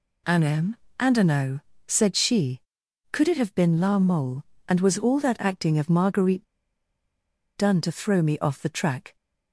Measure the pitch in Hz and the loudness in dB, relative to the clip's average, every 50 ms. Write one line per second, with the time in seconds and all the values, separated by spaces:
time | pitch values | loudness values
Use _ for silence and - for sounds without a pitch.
0 | _ _ _ _ _ 165 175 170 156 147 151 156 165 196 233 _ - - - - | _ _ _ _ _ 0 2 2 2 2 0 -2 -2 -4 -6 _ -16 -20 -8 -2
1 | 247 262 247 233 196 165 147 143 135 131 135 143 _ _ - - _ - - - | 0 2 2 4 4 2 2 0 -2 -4 -6 -8 _ _ -20 -20 _ -6 0 0
2 | 220 202 - - - - 247 214 147 127 127 - _ _ _ _ _ _ _ _ | 0 0 0 -2 -2 0 0 0 0 -2 -4 -8 _ _ _ _ _ _ _ _
3 | _ _ - - 302 330 349 285 247 190 _ - 175 170 165 160 180 196 202 196 | _ _ -2 -2 0 0 0 0 -2 -2 _ 0 2 2 2 2 0 0 2 2
4 | 190 180 180 160 135 127 127 139 - - - - _ - 180 175 185 196 185 202 | 2 2 0 0 -2 -4 -6 -10 -12 -16 -20 -20 _ -2 0 2 2 0 0 2
5 | - 240 262 285 285 262 226 - 202 196 190 _ - 160 156 151 147 - 170 175 | 0 0 0 2 0 -2 -2 -2 -4 -4 -4 _ -2 0 0 0 0 2 2 2
6 | 185 202 185 208 185 185 185 185 _ _ _ _ _ _ _ _ _ _ _ _ | 2 0 0 0 0 0 0 -2 _ _ _ _ _ _ _ _ _ _ _ _
7 | _ _ _ _ _ _ _ _ _ _ _ - 202 202 196 170 - 170 156 - | _ _ _ _ _ _ _ _ _ _ _ 0 0 2 2 2 0 -2 -8 -6
8 | - 214 202 180 160 151 151 - - 151 135 - - 160 - - - 160 127 - | -2 0 0 2 2 0 0 0 -2 -4 -4 -4 -8 -8 -6 -2 -4 -4 -4 -4
9 | _ - _ _ _ _ _ _ _ _ | _ -18 _ _ _ _ _ _ _ _